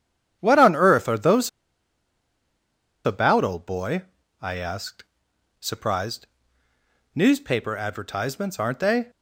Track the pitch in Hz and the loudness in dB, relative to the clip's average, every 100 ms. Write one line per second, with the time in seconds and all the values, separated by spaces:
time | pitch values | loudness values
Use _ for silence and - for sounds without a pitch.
0 | _ _ _ _ 202 294 247 151 185 131 | _ _ _ _ 2 6 6 6 4 4
1 | - 113 151 233 240 _ _ _ _ _ | 2 0 2 2 0 _ _ _ _ _
2 | _ _ _ _ _ _ _ _ _ _ | _ _ _ _ _ _ _ _ _ _
3 | 120 104 120 233 123 87 - 92 95 180 | -6 0 2 2 0 -6 -8 -6 -4 -6
4 | - _ _ _ 95 90 87 95 - - | -10 _ _ _ -10 -8 -8 -8 -12 -18
5 | - _ _ _ _ _ - - 113 92 | -20 _ _ _ _ _ -12 -8 -4 -4
6 | 107 - _ _ _ _ _ _ _ _ | -6 -12 _ _ _ _ _ _ _ _
7 | _ 139 226 277 - 120 - 104 107 107 | _ 0 2 2 -2 -4 -4 -6 -8 -8
8 | 101 98 123 - 202 180 110 131 190 240 | -8 -6 -6 -6 -10 -4 -6 -2 -2 -2
9 | 233 _ | -4 _